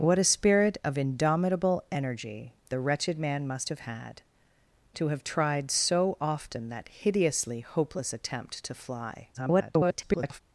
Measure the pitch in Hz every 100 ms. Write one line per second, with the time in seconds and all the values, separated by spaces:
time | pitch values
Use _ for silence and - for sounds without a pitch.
0 | 160 185 185 - 208 202 208 - 156 139
1 | 139 127 156 165 180 185 185 180 - 143
2 | 131 117 113 107 117 _ _ 131 131 147
3 | - 156 151 143 139 131 - 151 - 113
4 | 117 113 _ _ _ _ _ _ _ -
5 | 156 147 - - 151 143 139 - - 175
6 | 190 - 151 151 - - 113 117 - -
7 | 208 202 165 - - 117 - - 151 -
8 | 127 117 - 123 - - - 127 - 123
9 | 117 - - - 131 180 - 160 180 -
10 | - 180 143 - _